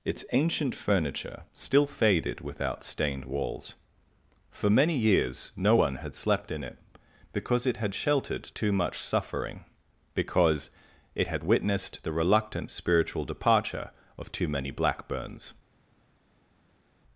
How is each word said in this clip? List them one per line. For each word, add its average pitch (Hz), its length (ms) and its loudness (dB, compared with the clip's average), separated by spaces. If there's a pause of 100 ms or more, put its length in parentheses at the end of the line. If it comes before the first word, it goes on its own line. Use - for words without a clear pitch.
Its - 280 -2
ancient 143 420 2
furniture - 680 -2 (100)
still - 320 2
faded 87 560 0
without 71 420 -4
stained 69 420 -2
walls. 64 500 -4 (760)
For - 200 0
many 165 280 4
years 85 580 2
no 101 200 4
one 76 240 4
had 71 180 -8
slept - 380 -2
in 73 100 -4
it, - 160 -10 (540)
because 120 340 0
it 113 120 -2
had 104 160 -4
sheltered - 580 -2
too 104 200 0
much 92 260 0
suffering, 73 680 -4 (480)
because 82 560 2 (460)
it 85 140 0
had 78 140 -2
witnessed 101 600 0
the 82 100 -4
reluctant 82 580 2
spiritual 82 540 2
departure - 680 0 (280)
of - 140 -10
too 87 160 0
many 69 240 -2
Blackburns. 65 800 -4 (1600)